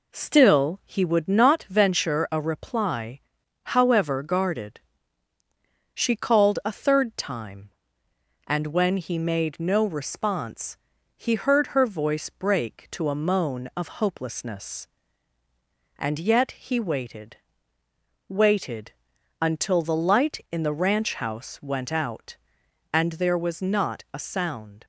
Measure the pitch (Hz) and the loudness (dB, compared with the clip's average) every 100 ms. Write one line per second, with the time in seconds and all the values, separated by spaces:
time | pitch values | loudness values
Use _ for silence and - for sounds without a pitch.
0 | _ - - 294 240 147 143 185 _ - | _ -14 2 8 8 8 4 -4 _ -2
1 | 175 170 160 202 247 330 - 190 196 175 | 2 2 2 4 6 4 0 2 4 2
2 | 170 151 165 160 151 156 - 233 202 123 | 0 0 0 -2 -2 -6 -4 -2 -2 -2
3 | 113 135 _ _ _ _ - 254 254 226 | -6 -12 _ _ _ _ 0 2 6 4
4 | 147 135 151 185 190 139 107 - _ _ | 4 -2 0 0 0 -2 -8 -12 _ _
5 | _ _ _ _ _ _ _ _ _ - | _ _ _ _ _ _ _ _ _ -6
6 | - 233 - 220 202 202 214 - - 277 | -2 -2 2 4 4 2 -4 -2 2 2
7 | 247 - - 120 107 98 101 _ _ _ | 0 -6 -8 -8 -8 -12 -16 _ _ _
8 | _ _ _ _ - 147 151 165 180 190 | _ _ _ _ -4 -2 0 0 2 0
9 | 170 165 165 165 160 - 165 208 214 156 | -2 -2 0 0 -2 -2 -2 0 0 -2
10 | - - 214 180 117 - - - _ _ | -6 -4 -2 -2 -6 -10 -14 -14 _ _
11 | _ _ - 220 - 285 285 269 247 180 | _ _ -4 -2 2 2 2 0 0 0
12 | 151 151 - _ 196 190 117 - - - | -2 -2 -6 _ 0 0 -2 -10 -16 -4
13 | 156 147 160 190 160 127 127 - 170 - | -2 0 0 0 0 -4 -6 -8 -8 -2
14 | 208 - 123 - 120 98 - - - _ | -4 -2 -10 -8 -10 -10 -12 -14 -16 _
15 | _ _ _ _ _ _ _ _ _ _ | _ _ _ _ _ _ _ _ _ _
16 | 147 147 180 233 262 - - 247 196 139 | -6 -2 0 2 0 -6 -4 -4 -2 -4
17 | 123 110 107 - _ _ _ _ _ _ | -4 -12 -16 -20 _ _ _ _ _ _
18 | _ _ _ 190 214 208 - 113 107 _ | _ _ _ 2 4 4 -2 -10 -10 _
19 | _ _ _ _ 160 160 - 180 160 160 | _ _ _ _ 0 0 2 0 2 0
20 | 170 214 294 - _ 170 156 147 185 214 | 4 2 2 -4 _ -4 -2 0 0 0
21 | 220 - 120 110 - - 139 135 127 160 | -2 -4 -6 -6 -12 -14 -6 -4 -2 -4
22 | 135 110 - - _ _ _ _ _ 160 | -4 -6 -14 -20 _ _ _ _ _ 0
23 | 165 160 180 175 170 165 185 208 143 110 | 0 0 0 0 -2 -4 -2 0 -2 -4
24 | - 135 - 190 175 123 107 101 | -12 -12 -8 -4 -4 -6 -12 -18